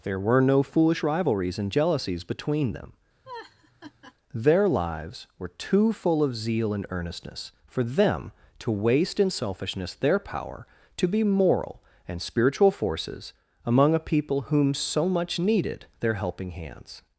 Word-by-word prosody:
There 95 -1 -4
were 115 +7 +4
no 135 +1 +5
foolish 160 +4 +2
rivalries 110 - 0
and 100 -1 -3
jealousies 140 - 0
between 150 - -3
them. - - -14 1.4
Their 160 - +4
lives 80 - -4
were 90 -2 -9
too 200 - +2
full 165 -6 0
of 130 -5 0
zeal 110 -1 -2
and 100 -2 -4
earnestness 85 -2 -8
for 125 - -3
them 185 - +1 0.3
to - - -5
waste 120 - +1
in 190 -1 +4
selfishness 95 - -5
their - - +2
power - - -10 0.3
to 180 - +1
be 215 +4 +1
moral 195 -3 +1 0.3
and 90 -1 -7
spiritual 135 - +3
forces 80 - -5 0.3
among 140 +6 +5
a 160 - +2
people 150 -3 -1
whom 140 +1 +2
so 155 +4 0
much 175 -1 -1
needed 200 +1 0 0.2
their 115 -1 0
helping 90 -1 -6
hands. 80 -4 -13
135 Hz, 145 wpm, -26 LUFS, -, 1.4 s, no